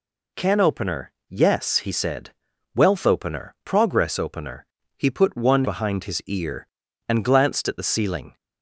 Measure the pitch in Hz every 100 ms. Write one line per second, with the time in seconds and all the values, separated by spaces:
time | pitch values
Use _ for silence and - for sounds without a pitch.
0 | _ _ _ - 180 208 180 - 98 76
1 | 64 _ _ 95 175 175 - - 98 -
2 | 85 67 - _ _ _ _ 117 175 196
3 | 120 92 85 76 - _ - 196 220 117
4 | 80 - 80 - 73 64 _ _ _ _
5 | 135 - 190 - 117 135 123 98 107 98
6 | 92 85 - 98 80 65 - _ _ _
7 | - 117 104 131 135 - - - - -
8 | 104 82 65 _ _ _